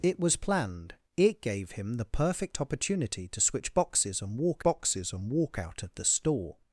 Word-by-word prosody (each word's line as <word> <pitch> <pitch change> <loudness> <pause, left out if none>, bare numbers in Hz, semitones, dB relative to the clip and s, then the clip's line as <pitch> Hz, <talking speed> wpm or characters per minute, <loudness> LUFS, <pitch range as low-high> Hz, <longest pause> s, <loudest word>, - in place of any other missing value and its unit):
It 185 +2 +2
was 170 -2 +5
planned. 95 - -3 0.2
It 200 +4 +4
gave 100 -3 -4
him 110 +4 -6
the 115 -4 -6
perfect 180 +5 -1
opportunity 140 - -2
to - - -5
switch - - +3
boxes 100 -1 +3
and 105 +4 -7
walk 170 0 -1
boxes 95 - +2
and 100 +5 -7
walk 160 -4 0
out 90 -1 -8
of 95 -3 -11
the - - -10
store." 155 -5 +2
120 Hz, 185 wpm, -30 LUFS, -, 0.2 s, was